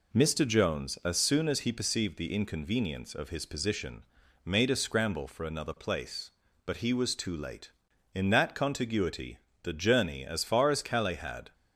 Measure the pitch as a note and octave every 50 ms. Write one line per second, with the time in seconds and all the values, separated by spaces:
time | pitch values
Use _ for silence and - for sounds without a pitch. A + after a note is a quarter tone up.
0 | _ _ - G#2+ D3 D#3 - - D#3+ A#2+ A2 A2 G2 E2 D#2 C#2+ C#2 C2 - -
1 | - F2 F2 - - - A#2+ D3+ D#3+ D#3 C#3 - - A#2+ A2+ - G#2 - - A#2+
2 | A2 F#2+ D#2 - E2+ - F2+ G#2 G#2 - - D#2+ D2 D#2 A2 B2+ A2+ E2 C#2 B1
3 | A#1 - - - D2 - E2 D#2 - - - D2+ F#2 G#2 G#2+ - - C2+ A#1 A1
4 | - _ _ _ _ _ _ _ _ E2+ F#2 G#2+ B2+ B2+ C3 A#2 - - - A2
5 | A2 G#2+ F2+ D2 C#2 - - - E2 D#2+ D#2+ D#2 D2+ D#2 D#2 - - - F#2+ D2+
6 | B1 - - - - - _ _ _ _ _ _ _ - F2+ - A#2 A#2+ B2 B2
7 | B2 A#2+ - - - F#2+ E2+ D2+ C#2+ B1+ A#1 - - - _ _ _ _ _ _
8 | _ _ _ F#2+ F#2+ G2 G#2+ C3 D#3+ D#3 - - D3 C#3+ C#3 - B2+ A2+ A2+ G#2+
9 | F#2 D#2+ - - C2 B1 A1+ _ _ _ _ _ - F2 D#2+ D2+ E2+ G#2+ B2+ B2
10 | G#2 D#2+ C#2 C2 C2 - E2 D#2+ - - A2 A#2 C#3 D3 D3 C3+ - - B2+ A#2
11 | G#2+ F#2 D#2+ C#2+ E2+ C#2+ A#1+ - - - _ _ _ _ _